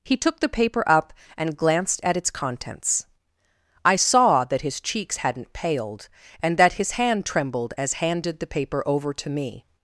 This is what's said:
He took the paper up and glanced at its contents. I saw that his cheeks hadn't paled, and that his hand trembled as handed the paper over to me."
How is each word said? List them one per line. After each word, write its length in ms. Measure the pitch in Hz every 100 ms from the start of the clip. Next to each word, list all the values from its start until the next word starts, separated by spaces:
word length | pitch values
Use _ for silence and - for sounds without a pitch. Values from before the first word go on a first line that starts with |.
He 140 | - 262
took 220 | 330 -
the 100 | 311
paper 340 | - 226 233 -
up 260 | 156 - - - -
and 200 | 160 151
glanced 420 | 160 160 190 -
at 140 | 180 175
its 120 | -
contents. 760 | - 139 123 - 98 - - - _ _ _ _ _ _ _
I 120 | -
saw 500 | 190 - 247 247 143
that 160 | 123 131
his 180 | 147 -
cheeks 380 | - 226 - -
hadn't 360 | 135 123 -
paled, 560 | - 170 143 107 104 - _ - -
and 160 | 165 170
that 160 | 180
his 180 | - 196
hand 340 | - 240 214
trembled 480 | - 170 135 123 120 -
as 160 | 135
handed 460 | - 165 170 170 156
the 80 | 165
paper 360 | 156 139 147
over 280 | - 143 143
to 160 | 143 151
me." 360 | 143 135 120 _ _